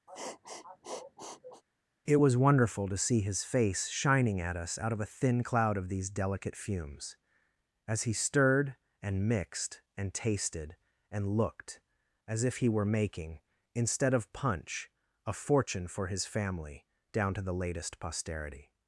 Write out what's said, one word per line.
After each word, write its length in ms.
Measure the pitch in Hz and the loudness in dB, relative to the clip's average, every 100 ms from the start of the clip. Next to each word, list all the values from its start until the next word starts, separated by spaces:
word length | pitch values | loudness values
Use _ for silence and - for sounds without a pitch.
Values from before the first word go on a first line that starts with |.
| - 190 - - - - - - - - - - - - - - _ _ _ _ - | -18 -14 -12 -14 -18 -18 -18 -18 -12 -12 -12 -16 -16 -16 -18 -20 _ _ _ _ 4
It 140 | 147 | 6
was 180 | 143 123 | 8 8
wonderful 540 | 135 139 117 - 98 | 8 8 6 2 -4
to 80 | 98 | -2
see 240 | - 120 | 2 2
his 240 | 101 95 - | 2 -4 0
face 420 | 131 107 90 - | 2 2 2 -4
shining 540 | - 147 135 120 95 | 0 4 4 4 2
at 160 | 87 87 | -2 -4
us 200 | 87 - | -6 -4
out 140 | 113 | -4
of 80 | 107 | -2
a 60 | 104 | -4
thin 360 | - 131 123 | 0 0 2
cloud 360 | 120 123 110 101 | 2 2 2 0
of 100 | 92 | -2
these 220 | 95 95 | -4 -4
delicate 460 | 101 95 98 95 - | -2 -2 -2 -6 -8
fumes, 600 | - 95 73 69 - - _ _ _ _ _ _ - | -4 -4 -4 -10 -14 -16 _ _ _ _ _ _ -4
as 140 | 110 | -2
he 100 | 120 | -2
stirred, 640 | 107 - 147 135 135 143 - _ _ | -2 2 6 6 6 2 -6 _ _
and 260 | 101 95 104 | -4 0 2
mixed, 540 | 113 82 - - - _ - | 0 -2 -6 -8 -10 _ -8
and 180 | 98 | -6
tasted, 600 | - 117 101 - 82 76 - _ _ _ | -4 -2 -2 -4 -6 -10 -14 _ _ _
and 280 | 104 98 104 | -4 0 2
looked 420 | 101 - - - _ _ _ _ - | 0 -4 -18 -18 _ _ _ _ -6
as 160 | 110 | -2
if 140 | 123 - | -2 2
he 100 | 123 | 2
were 180 | 107 101 | 2 2
making, 540 | 110 107 - 80 78 _ _ _ | 2 0 -2 -10 -12 _ _ _
instead 400 | 120 117 - 135 | -2 -2 2 2
of 180 | 127 - | 2 -2
punch, 560 | - 135 85 - - - _ _ _ - | -2 0 0 -4 -12 -12 _ _ _ -8
a 60 | |
fortune 560 | 95 - 143 - 98 87 | -8 2 2 2 -4 -6
for 200 | - 92 | -6 -4
his 180 | 92 - | -4 -4
family 600 | 110 98 90 76 71 _ _ _ | -4 -2 -4 -8 -16 _ _ _
down 200 | 110 98 | -2 0
to 80 | 95 | 0
the 120 | 95 | -2
latest 460 | 90 90 85 - - | -2 -2 -4 -8 -8
posterity. 760 | 85 - - 78 73 71 - _ | -8 -6 -6 -6 -8 -12 -20 _